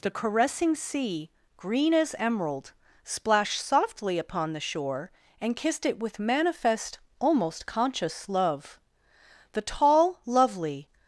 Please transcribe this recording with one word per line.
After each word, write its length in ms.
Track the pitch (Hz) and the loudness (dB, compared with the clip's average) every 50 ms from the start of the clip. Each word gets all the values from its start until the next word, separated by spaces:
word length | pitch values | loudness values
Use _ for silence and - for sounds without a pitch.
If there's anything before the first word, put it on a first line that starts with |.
The 100 | - 196 | -6 -6
caressing 600 | - - - 220 208 226 240 285 - - 349 330 311 | -6 -2 -4 0 2 2 2 2 2 0 2 2 2
sea, 560 | - - - - 285 269 220 175 156 156 - _ _ _ _ _ | 0 -4 -6 -4 -4 -4 -2 -4 -6 -8 -10 _ _ _ _ _
green 360 | - - 180 226 269 294 320 330 | -12 -6 -2 0 2 4 4 4
as 220 | 320 320 - - | 2 2 0 -4
emerald, 560 | - 214 233 233 208 175 151 139 139 - - _ _ _ _ _ _ _ | -4 -2 -2 0 0 -2 -2 -4 -6 -8 -14 _ _ _ _ _ _ _
splashed 580 | - - - _ 220 220 208 208 - - - | -10 -10 -6 _ 4 4 4 4 0 -4 -6
softly 560 | - - 277 285 427 466 - - 214 196 180 | -2 2 4 4 2 2 -4 -6 -4 -2 -2
upon 360 | 170 156 - - 180 160 160 156 | -2 -4 -4 -4 -4 -2 -2 -4
the 60 | 151 | -6
shore 520 | - - - 165 143 139 135 131 160 - _ _ _ _ _ _ | -6 -6 -6 -4 -4 -4 -4 -6 -8 -10 _ _ _ _ _ _
and 160 | - 226 233 | -4 -4 -4
kissed 300 | - - 320 302 - - | -2 -2 -2 -2 0 -2
it 140 | 294 - - | -2 -2 -2
with 180 | 226 214 - | -6 -8 -6
manifest, 800 | - 208 226 254 285 320 349 330 - - 233 220 214 - - - - - _ _ _ | -4 -2 0 0 2 0 0 -2 0 0 0 0 0 -4 -12 -14 -16 -20 _ _ _
almost 480 | 233 294 339 247 175 160 - - - | 2 4 4 4 2 0 -4 -8 -12
conscious 600 | - - 226 240 269 254 - 180 156 - - - | -6 -2 -2 -2 -2 -2 -4 -4 -4 -6 -8 -8
love. 520 | - 196 185 185 170 147 139 - - - _ _ _ _ _ _ _ _ _ _ - - - _ _ | -2 0 0 2 2 0 -4 -8 -18 -20 _ _ _ _ _ _ _ _ _ _ -20 -20 -20 _ _
The 100 | _ 214 | _ -8
tall, 640 | 208 - - - 294 285 302 311 330 370 359 _ _ | -6 -6 -2 4 4 6 8 6 6 4 0 _ _
lovely 640 | 240 240 254 262 240 202 185 165 151 143 139 143 _ _ _ _ | 0 4 4 4 4 2 -4 -4 -4 -6 -8 -12 _ _ _ _